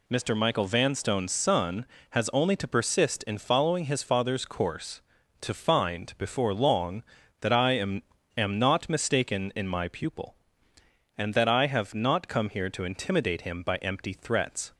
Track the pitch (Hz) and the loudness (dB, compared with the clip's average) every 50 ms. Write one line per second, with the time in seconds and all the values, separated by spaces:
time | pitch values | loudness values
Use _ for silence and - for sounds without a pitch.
0 | _ _ 120 127 - - 117 107 110 113 113 113 101 92 110 120 131 139 139 - | _ _ -2 0 0 0 0 2 2 2 2 2 0 2 2 2 4 2 0 0
1 | - - 101 98 92 90 - - - 190 202 143 92 85 90 104 123 _ - - | 0 0 0 0 0 -2 -2 0 2 2 2 2 2 0 -4 -6 -8 _ -16 -20
2 | - _ - 123 107 - - 139 147 196 196 - - 120 - 120 113 - - 196 | -20 _ -2 -2 -2 2 0 2 2 2 0 -2 -2 0 0 0 2 2 2 2
3 | 165 139 - - - - 104 101 - - 123 131 147 165 175 180 165 131 143 131 | 2 2 0 -6 -6 -6 -6 -6 0 2 2 2 4 2 0 -2 -2 -4 -4 -4
4 | - - 123 123 123 123 131 127 - - - - 107 87 76 71 - - - - | 0 0 2 2 2 0 -2 -2 -4 -8 -2 -2 -2 -2 -2 -6 -12 -12 -14 -14
5 | _ _ _ _ _ _ _ _ - - 107 - - - 165 147 98 87 87 85 | _ _ _ _ _ _ _ _ -8 -6 -6 -2 2 2 4 4 2 0 -4 -6
6 | 90 - - - 98 - - 139 123 107 98 101 131 147 127 92 87 87 92 113 | -10 -14 -8 -8 -8 -6 -2 0 0 0 2 2 4 4 4 2 0 -4 -6 -10
7 | - - - - - _ _ _ - 107 120 120 127 127 131 120 98 98 98 101 | -12 -14 -20 -20 -20 _ _ _ 0 2 4 4 4 4 2 0 0 -2 -4 -6
8 | - _ _ _ _ _ _ 120 107 98 101 104 123 135 151 170 - - 160 147 | -8 _ _ _ _ _ _ -2 -2 0 2 2 4 4 4 2 0 -2 -2 -2
9 | - - 147 131 123 - 104 98 95 98 - 107 98 95 90 87 87 87 - - | 0 2 2 0 2 0 -2 -4 -4 -4 -4 -4 -4 -2 -2 -2 -2 -4 -4 -6
10 | 156 160 _ - - - _ _ _ _ _ _ _ _ _ - _ _ _ _ | -6 -6 _ -8 -12 -12 _ _ _ _ _ _ _ _ _ -20 _ _ _ _
11 | _ _ _ - 104 104 104 117 117 117 117 127 139 139 135 120 101 - - 107 | _ _ _ -4 -4 2 2 4 4 4 4 4 2 2 2 -2 -2 -2 -4 -2
12 | 113 131 151 180 - - - 120 107 101 - 104 92 95 - - 92 90 92 - | 2 2 2 0 -2 -2 -2 -2 -2 0 -2 -4 -4 -4 -4 -4 -6 -6 -6 -6
13 | - - 185 170 123 95 85 - - 92 85 87 90 - 92 - - 95 98 - | -4 0 0 0 2 0 -4 -2 -4 -8 -8 -4 -2 -2 -2 -2 -2 -4 -4 -4
14 | - 101 92 - - - 117 104 85 - _ - - - _ | -6 -8 -10 -10 -4 0 0 0 0 0 _ -10 -10 -10 _